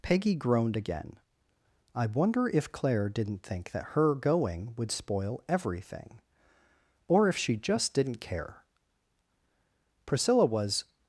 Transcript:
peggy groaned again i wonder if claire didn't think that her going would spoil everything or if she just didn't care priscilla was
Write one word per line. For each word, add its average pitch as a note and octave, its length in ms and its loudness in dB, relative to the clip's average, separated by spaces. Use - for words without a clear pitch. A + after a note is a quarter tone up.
peggy F#3+ 320 2
groaned A#2 420 2
again F2+ 440 -6
i A#2+ 140 0
wonder G#3+ 400 2
if D#3 240 0
claire A2 380 0
didn't G#2 340 -4
think F2+ 300 -8
that - 200 -8
her D3+ 220 4
going A#2+ 600 -2
would A#2 160 -4
spoil G2+ 560 -4
everything A#2 720 -4
or G3+ 200 6
if F3 80 0
she A2+ 220 -2
just G3+ 360 -2
didn't C3+ 280 0
care - 420 -8
priscilla A3+ 400 4
was G#2+ 400 0